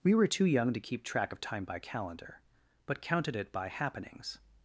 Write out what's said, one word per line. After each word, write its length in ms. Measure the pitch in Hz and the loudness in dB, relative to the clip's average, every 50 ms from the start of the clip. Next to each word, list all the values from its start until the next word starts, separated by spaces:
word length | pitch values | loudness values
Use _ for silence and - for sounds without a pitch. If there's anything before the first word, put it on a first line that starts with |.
| _ | _
We 120 | 180 214 | 6 6
were 120 | 220 214 | 6 6
too 200 | - - - 190 | 4 4 4 4
young 260 | 180 147 123 117 127 117 | 6 6 6 4 2 0
to 60 | 110 | -2
keep 240 | - - 127 117 - | -4 -6 -8 -6 -6
track 300 | - - 123 101 - | -4 -2 0 0 -2
of 80 | - - | -4 -10
time 240 | - - 117 104 95 | -8 -6 -6 -6 -6
by 160 | 90 90 87 | -6 -8 -10
calendar, 640 | - - - - 98 87 85 82 - - - - _ _ _ _ _ _ _ _ _ | -8 -8 -6 -6 -6 -6 -8 -10 -14 -16 -18 -20 _ _ _ _ _ _ _ _ _
but 160 | - - - | -6 -6 -6
counted 340 | - - 170 170 156 156 123 | -2 0 0 0 0 0 -2
it 160 | 107 98 - | -4 -4 -4
by 180 | - 95 92 95 | -4 -6 -6 -6
happenings. 720 | - - 147 139 - 107 - - - - - - - - _ - - _ | -4 -4 -4 -4 -4 -6 -12 -12 -14 -14 -14 -14 -14 -14 _ -20 -20 _